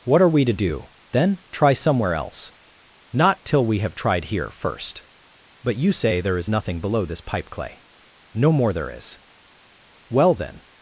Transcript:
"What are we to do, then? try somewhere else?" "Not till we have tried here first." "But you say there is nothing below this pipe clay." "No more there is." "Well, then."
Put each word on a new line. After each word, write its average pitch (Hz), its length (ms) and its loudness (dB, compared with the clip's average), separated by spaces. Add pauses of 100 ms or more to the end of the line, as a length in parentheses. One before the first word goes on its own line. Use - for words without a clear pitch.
"What 135 180 4
are 180 80 6
we 151 160 4
to 120 80 2
do, 82 340 -2 (240)
then? 175 300 0 (100)
try 143 220 4
somewhere 117 420 2
else?" - 380 -8 (600)
"Not 175 320 2
till 135 200 2
we 110 140 0
have 101 140 -2
tried 90 320 -2
here 80 240 -4
first." - 540 -6 (600)
"But 120 120 -2
you 156 160 0
say 90 300 0
there 92 180 0
is 87 100 -4
nothing 107 340 -2
below 104 240 -2
this 82 160 -6
pipe - 300 -8
clay." - 340 -12 (480)
"No 139 200 2
more 123 200 2
there 76 180 -6
is." - 280 -10 (920)
"Well, 156 280 2
then." - 260 -10 (200)